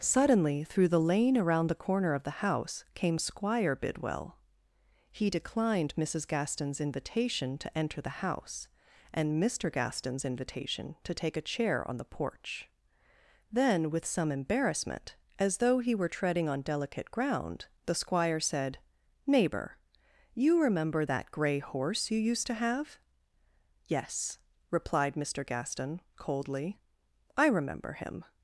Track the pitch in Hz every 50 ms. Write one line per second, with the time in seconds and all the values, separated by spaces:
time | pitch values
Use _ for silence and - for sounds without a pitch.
0 | - - - 254 277 277 254 202 160 147 143 143 156 - - 196 185 165 175 165
1 | 160 165 180 208 233 254 262 240 185 170 165 165 165 160 165 - - - 190 196
2 | 190 165 143 143 - 147 - - - 202 156 117 - - - - - - _ -
3 | - 170 165 160 - - - - 202 202 226 240 208 156 135 - - - - -
4 | - 117 - 73 76 - - _ _ _ _ _ _ _ _ _ _ _ _ _
5 | _ _ - - 214 202 - 165 - - - 226 220 226 220 185 156 151 - -
6 | 156 151 - 160 156 - 156 143 147 - - - 151 143 143 - 151 147 139 147
7 | - - - 226 240 240 - - 139 127 135 147 - - _ 160 156 151 - 151
8 | - 139 143 - - 185 - - - - - - - - _ _ _ _ - -
9 | - - - 160 156 151 151 160 185 247 - - - 165 - 139 123 113 - -
10 | - 131 123 135 - 135 127 123 131 - - 135 - - - - - - 156 _
11 | _ - 170 - - 160 - 160 - - - - 233 208 147 120 - - 123 120
12 | 123 _ - - 151 - - - - - - - - _ _ _ _ _ _ _
13 | _ _ _ _ _ _ _ _ _ _ 214 240 269 262 202 165 160 156 156 165
14 | - - - 185 165 156 139 139 135 - 202 262 285 196 156 - - - - -
15 | - - - _ _ _ - - 196 196 180 - 240 247 254 254 233 247 233 196
16 | 180 165 - - - 180 170 175 165 151 139 139 135 - 151 147 143 - - -
17 | - - - 226 254 285 226 131 - 82 85 - - - _ _ _ - 170 -
18 | - - 190 175 170 165 160 160 - - - 143 135 135 131 - _ _ _ _
19 | _ _ _ _ _ 277 285 262 196 151 - 101 52 - - _ _ _ _ _
20 | _ _ _ _ _ _ _ 226 254 311 339 339 311 247 202 160 156 160 151 156
21 | 151 143 135 120 - - - 151 151 147 143 143 139 - - 135 131 156 220 -
22 | - - 220 220 220 226 240 - - - 233 220 233 233 240 277 302 - - -
23 | _ _ _ _ _ _ _ _ _ _ _ _ _ _ _ _ _ - 160 135
24 | 131 - - - - - - - _ _ _ _ _ _ - 165 - - - 151
25 | 143 143 139 156 143 - - - 135 - 127 120 - - - - 131 139 160 175
26 | _ _ _ - - - 139 135 139 - 135 135 147 180 208 _ _ _ _ _
27 | _ _ _ _ _ _ _ - 294 311 226 175 143 135 80 - - - - -
28 | - - - 175 170 - _ _